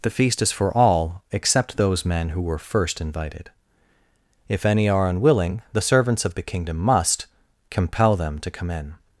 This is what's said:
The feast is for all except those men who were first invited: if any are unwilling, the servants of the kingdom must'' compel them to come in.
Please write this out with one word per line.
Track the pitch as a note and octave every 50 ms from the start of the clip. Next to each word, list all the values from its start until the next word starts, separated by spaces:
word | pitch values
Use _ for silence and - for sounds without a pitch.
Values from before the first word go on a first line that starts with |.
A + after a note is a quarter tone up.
| -
The | A2+
feast | - - C3 B2 - -
is | A2 -
for | - - G2 F#2+ -
all | A#2 B2 A2 F2+ E2 E2 E2 F2 F#2 _ _
except | - G2+ - - - C3+ B2 - -
those | - G#2 G2 F#2 F2 -
men | F2+ F2 E2 E2 E2
who | D#2 F#2
were | F2+ E2+ D#2+
first | D#2 - - - G#2+ F2 D#2+ - -
invited: | E2 D#2 D2+ E2 D#2 D2+ C#2+ D2+ - - _ _ _ _ _ _ _ _ _ _ _ _ _ _ _ _ _ _ _ -
if | G#2+ F#2+ -
any | G#2 G#2+ G#2+ G#2+ G#2
are | G2 G2 F#2+
unwilling, | F#2 F2+ F#2 A2+ D3+ C#3+ G#2+ F2 F2 G2 A2+ _ _ -
the | G#2+ -
servants | - C3+ C3 A#2+ B2 A#2 - -
of | - -
the | -
kingdom | - - - F2+ E2+ E2 D#2+
must'' | D#2+ F2 A#2+ C3 F#2+ F2 - - - - _ _ _ _ _ _ _ _ _
compel | - - F2+ E2 - - A2+ A2 G#2+
them | F2 E2 D2+ D2 D2+
to | - F2+
come | - - F2+ F2
in. | F2 D#2+ D2 D2 D#2 _ _ _ _ _